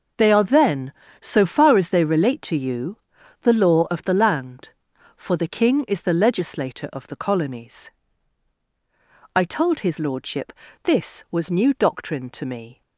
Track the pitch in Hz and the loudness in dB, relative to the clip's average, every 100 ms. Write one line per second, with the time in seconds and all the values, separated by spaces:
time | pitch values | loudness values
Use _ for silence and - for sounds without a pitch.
0 | _ - 214 208 196 285 269 139 131 _ | _ 0 4 4 4 4 4 0 -8 _
1 | - - - 220 190 - 302 220 175 185 | -20 -14 0 2 2 4 4 4 2 0
2 | 156 156 202 - - 156 131 120 135 220 | 2 2 2 -2 -4 -4 -2 -4 -6 -10
3 | _ _ - _ 247 226 185 165 165 170 | _ _ -20 _ 0 4 4 4 2 -2
4 | - 190 220 151 127 127 - _ _ _ | -2 2 2 0 -6 -18 -20 _ _ _
5 | _ _ - 175 165 - 233 277 - 196 | _ _ -4 -2 -2 0 2 2 0 -4
6 | - 170 220 240 165 - 131 - - 135 | 0 2 2 0 -6 -6 -8 -8 -10 -12
7 | - - - 196 143 123 113 - - _ | -12 -8 -2 -2 -2 -8 -14 -14 -16 _
8 | _ _ _ _ _ _ _ _ _ _ | _ _ _ _ _ _ _ _ _ _
9 | _ _ _ 185 175 - 339 311 190 160 | _ _ _ -2 -2 -2 -2 0 -2 -2
10 | 151 131 - 143 - - - _ - 262 | -4 -6 -8 -10 -10 -18 -20 _ 0 0
11 | - - - 170 165 175 262 - 196 - | -2 -10 -4 -4 -2 0 2 2 0 0
12 | - 143 127 - 131 120 113 127 _ | -8 -8 -8 -10 -10 -10 -14 -20 _